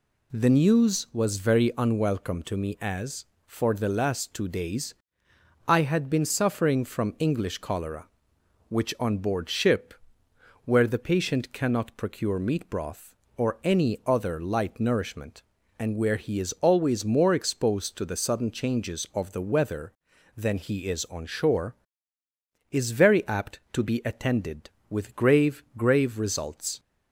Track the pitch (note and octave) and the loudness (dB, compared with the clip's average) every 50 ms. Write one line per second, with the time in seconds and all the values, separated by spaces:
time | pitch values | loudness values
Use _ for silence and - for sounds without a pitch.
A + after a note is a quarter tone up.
0 | _ _ _ _ _ _ - A2 A2+ B2 C3 C#3 D#3 G3 A3+ A#3 A#3 A3 F#3+ - | _ _ _ _ _ _ -4 2 4 6 6 6 6 6 6 6 4 4 2 -2
1 | - _ - A2+ A2+ G#2+ G#2 G2+ F#2+ A2+ A2+ A#2 A#2+ A#2 - - B2 A#2 A2+ G#2+ | -6 _ -2 0 0 0 0 0 2 4 4 6 4 2 2 0 0 0 2 2
2 | G#2+ G2+ G2 G2 _ - F2+ E2+ E2 - G2+ G2 G2 G2 G#2 _ A#2+ G#2 F#2 F#2 | 2 0 0 -2 _ -6 -6 -6 -4 -6 -4 -4 -2 -4 -4 _ -6 -6 -4 -4
3 | G#2+ C#3 - - - _ _ _ _ _ - - A#2+ A#2 A2 G2+ G#2+ G2+ G2 G#2+ | -6 -8 -10 -14 -16 _ _ _ _ _ -6 0 0 0 2 0 0 0 0 0
4 | B2+ C#3+ B2+ - - - - - G#2 F#2 F2 F#2 F2 E2+ F#2+ B2+ - - - _ | 0 -2 -2 -4 -8 -10 -6 -6 -6 -4 -4 -4 -4 -4 -4 -6 -6 -8 -12 _
5 | _ _ _ _ _ _ _ _ _ _ _ _ _ - E3 E3 D#3 C3+ D#3 E3 | _ _ _ _ _ _ _ _ _ _ _ _ _ 2 4 4 4 2 0 -2
6 | C#3+ C3 D#3 D#3 D#3 D3 - - G#3 G3 - - E3+ D3+ C#3 C3 B2 - - - | -2 0 0 0 0 0 0 0 0 0 0 2 2 2 2 2 -2 -2 -4 -2
7 | A2+ G#2 - _ D#3+ D#3 D3 A#2 G2+ F2+ - - - - G2+ F2+ E2 D#2+ D#2 D2+ | -2 -2 -2 _ 0 0 0 0 -2 -4 -4 -8 -6 -4 -4 -4 -4 -6 -8 -10
8 | - _ _ _ _ _ _ _ _ _ _ _ _ _ A2+ A2+ A#2 - - - | -14 _ _ _ _ _ _ _ _ _ _ _ _ _ -2 -2 -2 -2 -4 -4
9 | B2 A2+ G#2 G2 F#2+ G#2 G2 F2+ E2+ - - - - F#3+ B2+ - - _ - _ | -2 -2 -2 -2 -2 -2 -2 -2 -4 -4 -4 2 4 4 2 2 0 _ -20 _
10 | - - _ _ _ _ _ _ _ - _ _ _ - A#2+ B2 A#2+ A#2 B2 A2+ | -20 -20 _ _ _ _ _ _ _ -20 _ _ _ 2 4 4 4 2 0 -4
11 | _ - F3 F#3 F3 - D3 C3 A#2+ - - - C3+ B2 A#2+ A#2 A2+ - _ - | _ 0 0 0 0 0 -2 -2 -4 -6 -8 -4 -2 0 0 -2 -2 -4 _ -8
12 | - G2+ - - A2+ G#2 G2 F#2 F#2 A2 D3+ E3+ - _ - F2+ D2+ D2 F2+ - | -8 -8 -6 -4 -2 -2 -2 -2 -2 -2 -2 -4 -6 _ -6 -6 -6 -6 -10 -14
13 | - - _ _ _ _ _ - A#2+ A2 - _ - E3+ F#3+ F#3 D#3 A#2 G#2 - | -20 -20 _ _ _ _ _ -2 -2 -2 -2 _ 0 2 2 4 2 2 0 -2
14 | _ - C3 A#2+ G#2+ F#2 E2 D#2+ E2 F#2 G#2+ A#2 G#2+ F2+ _ - A2 A#2 A#2+ G#2+ | _ 0 0 0 0 -4 -6 -4 -4 -2 -2 -2 -2 -2 _ -2 0 0 0 0
15 | F#2 - - D#2 C#2+ D#2 - - _ _ _ _ _ _ _ - A2 A2 G#2+ G#2+ | -2 -6 -10 -14 -16 -16 -18 -20 _ _ _ _ _ _ _ -6 -4 -4 -2 0
16 | A2 A2 G#2+ G2+ - - G#2 G2 F#2 F#2 - _ - E3 F#3 F3+ D#3+ C#3+ B2 G2+ | 0 0 0 -2 -4 -4 -4 -4 -4 -4 -4 _ 2 4 4 4 2 0 0 0
17 | G2+ G#2+ A2+ C#3 E3+ F#3+ F#3 D3 - - - _ - A2 G#2 G2 G2 - _ - | 0 0 2 4 4 2 2 0 -2 -6 -4 _ 0 0 0 0 -4 -8 _ -8
18 | G#2 F2 F2+ - - - A#2+ A2+ B2 A2 - - - B2+ B2+ A#2+ G2+ F#2 E2+ D#2+ | -8 -6 -4 -6 -2 -2 -2 -2 -2 -6 -4 -4 -4 -2 -2 -2 -4 -4 -8 -8
19 | - - - G#2 F#2 F#2+ - F#2+ F#2 G2+ B2 D3+ D3+ - - D2+ D2 - _ _ | -10 -6 -6 -6 -6 -4 -6 -6 -4 0 0 0 0 0 -4 -10 -10 -14 _ _
20 | _ _ _ _ _ _ _ A2+ G#2+ A2 G#2 F#2+ - - G#2+ F#2+ F2+ F#2+ F2+ E2+ | _ _ _ _ _ _ _ -4 -2 -2 -2 -2 -2 -4 -6 -4 -2 -4 -4 -4
21 | - - F2+ E2+ E2 - - - - D#3 B2+ F2 E2+ A2 - _ _ _ _ _ | -4 -8 -8 -10 -10 -8 -6 0 2 2 2 2 -2 -6 -10 _ _ _ _ _
22 | _ _ _ _ _ _ _ _ _ _ _ _ _ _ - C#3 B2 A#2 A#2 A#2 | _ _ _ _ _ _ _ _ _ _ _ _ _ _ -4 -4 -2 -2 4 6
23 | F3 G#3 G#3+ F3 - - G#2+ G2+ - - - - _ _ - - A2+ G#2 A2+ A#2 | 6 6 6 4 2 0 -4 -4 -4 -6 -12 -20 _ _ -2 -2 0 0 -2 -2
24 | - A#2 - _ - C3 B2+ A#2 F#2+ E2+ D2+ D2+ _ - _ _ _ _ G#2 G#2 | -2 -4 -6 _ -2 0 0 0 0 -4 -10 -10 _ -20 _ _ _ _ -4 -4
25 | G#2 - - - A#2 B2+ C#3+ D3 D3 D3 C#3 - _ _ _ A2+ A#2 B2 C3 C#3+ | -4 -6 -4 2 4 6 6 6 6 2 0 -6 _ _ _ 0 2 4 4 4
26 | C#3 B2 A2 G#2+ A2 G#2 - - D2+ D#2 D2+ _ - - - - _ _ _ _ | 4 0 -2 -4 -4 -2 -2 -4 -6 -8 -10 _ -10 -10 -10 -10 _ _ _ _
27 | _ _ | _ _